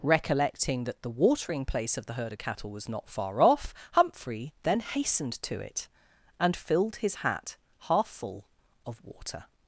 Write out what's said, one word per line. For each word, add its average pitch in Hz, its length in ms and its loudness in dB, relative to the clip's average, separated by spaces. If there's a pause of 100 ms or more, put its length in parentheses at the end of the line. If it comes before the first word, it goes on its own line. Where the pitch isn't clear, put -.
Recollecting 139 800 2
that - 180 -8
the 120 60 -6
watering 151 540 2
place 117 340 -2
of 117 100 -10
the 117 60 -8
herd 117 200 -6
of 107 60 -14
cattle 110 320 -6
was 104 180 -10
not 110 200 -6
far 101 320 -2
off, 254 320 6 (180)
Humphrey 139 640 0 (100)
then 190 160 2
hastened 220 640 -4
to - 160 -6
it, - 280 -10 (520)
and 175 160 2
filled 190 420 0
his 202 180 -2
hat - 440 -4 (240)
half 190 260 2
full 101 380 -10 (420)
of 117 160 -10
water. - 420 -12 (240)